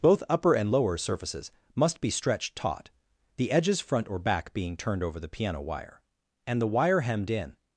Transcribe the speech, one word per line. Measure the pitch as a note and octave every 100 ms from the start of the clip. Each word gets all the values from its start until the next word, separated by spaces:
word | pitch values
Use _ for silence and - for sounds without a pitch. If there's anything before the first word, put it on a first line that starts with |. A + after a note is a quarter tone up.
Both | D#3 G3 -
upper | E3+ F3
and | A#2+ G#2
lower | B2+ A2 F2
surfaces | - G2 F#2 - - _ _ -
must | D#3+ -
be | A#2+
stretched | - C#3 G#2+ - -
taut, | G2 - - _ _ _ _ -
the | A#2+
edges | D3 E3+ G3
front | - B2 G#2+
or | F#2
back | F#2 F2+ -
being | A2 F2 E2+
turned | - F#2+
over | F2 D#2+
the | D#2
piano | - G#2 D2+
wire, | D2 C#2+ - - _ _ _ _ -
and | A#2+
the | A2+
wire | A2+ D#3+ F#3
hemmed | B2 G#2+ G2
in. | A2 D2 - _